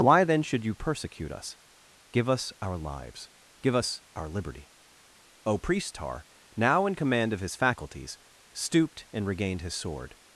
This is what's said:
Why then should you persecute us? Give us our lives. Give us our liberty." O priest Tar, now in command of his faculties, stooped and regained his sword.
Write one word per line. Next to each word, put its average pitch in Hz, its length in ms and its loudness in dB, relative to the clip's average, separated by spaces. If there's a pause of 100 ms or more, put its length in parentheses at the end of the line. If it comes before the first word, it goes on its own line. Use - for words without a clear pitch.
Why 151 220 8
then 160 180 4
should 123 240 -2
you 110 80 0
persecute - 580 -6
us? - 260 -12 (540)
Give 120 160 2
us 131 240 0 (100)
our 92 160 -4
lives. 69 520 -10 (320)
Give 127 140 2
us - 260 0 (140)
our 82 120 -6
liberty." 76 440 -8 (760)
O 107 120 2
priest - 380 -2
Tar, 64 300 -8 (300)
now 143 300 4
in 196 100 0
command 120 380 2
of 95 60 -4
his 92 160 -6
faculties, 76 640 -2 (340)
stooped - 640 0
and 104 140 -2
regained 95 340 -2
his 85 140 -8
sword. 67 420 -8 (180)